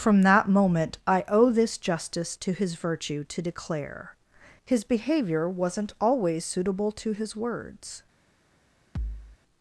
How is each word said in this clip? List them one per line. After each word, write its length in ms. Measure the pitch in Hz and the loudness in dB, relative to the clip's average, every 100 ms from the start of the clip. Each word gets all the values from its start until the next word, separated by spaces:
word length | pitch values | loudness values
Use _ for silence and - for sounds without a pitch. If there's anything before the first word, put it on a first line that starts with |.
From 220 | 226 202 | 6 6
that 260 | 190 202 196 | 8 6 6
moment, 480 | 196 196 165 160 - | 4 4 2 0 -4
I 180 | - 190 - | 0 0 2
owe 240 | 208 247 | 4 6
this 260 | 226 226 - | 4 0 0
justice 580 | - 165 - 170 170 - | -2 -2 -4 -6 -8 -6
to 160 | - | -6
his 200 | 180 190 | -2 -2
virtue 500 | 165 170 160 - 147 | -2 -6 -6 -6 -8
to 140 | 147 - | -6 -6
declare, 760 | 170 - - 156 139 - - _ _ _ - - | -8 -8 -6 -6 -6 -14 -18 _ _ _ -20 -20
his 180 | - 247 | -2 -2
behaviour 640 | - 233 240 320 202 156 170 | 0 -2 0 0 0 0 -2
wasn't 460 | 185 180 214 208 - | -2 -4 -2 -8 0
always 420 | 214 269 175 165 | 0 2 0 -2
suitable 480 | - - 185 190 208 | -4 -2 -2 -2 -4
to 180 | 214 220 | -4 -6
his 240 | 208 214 | -6 -6
words. 680 | 214 240 196 - 208 - - _ _ _ _ _ _ _ _ _ - - - - - _ _ | -6 -6 -6 -12 -16 -18 -18 _ _ _ _ _ _ _ _ _ -8 -6 -8 -16 -20 _ _